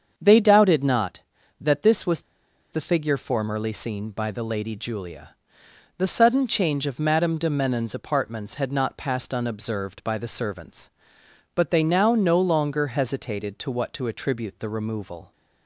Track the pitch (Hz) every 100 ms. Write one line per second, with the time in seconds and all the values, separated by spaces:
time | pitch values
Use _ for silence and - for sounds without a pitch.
0 | _ _ 175 220 208 208 196 151 135 123
1 | 95 - _ _ _ _ 139 143 214 226
2 | - 165 _ _ _ _ _ 156 - 170
3 | 147 139 - 120 107 107 110 104 120 101
4 | 107 101 110 104 113 110 107 110 120 107
5 | 90 73 69 _ _ _ - - _ -
6 | 185 - 233 254 262 - 170 143 143 131
7 | 151 156 165 160 165 143 131 120 117 123
8 | - 143 120 113 104 - 131 139 135 -
9 | 143 127 - 123 120 104 - 104 98 -
10 | - 110 117 - 110 95 - - - _
11 | _ _ _ _ _ - 165 165 160 180
12 | 214 233 180 175 185 156 147 147 147 120
13 | 131 135 - 104 104 101 - 123 117 -
14 | 120 - - 120 107 _ 107 110 110 110
15 | 95 87 - _ _ _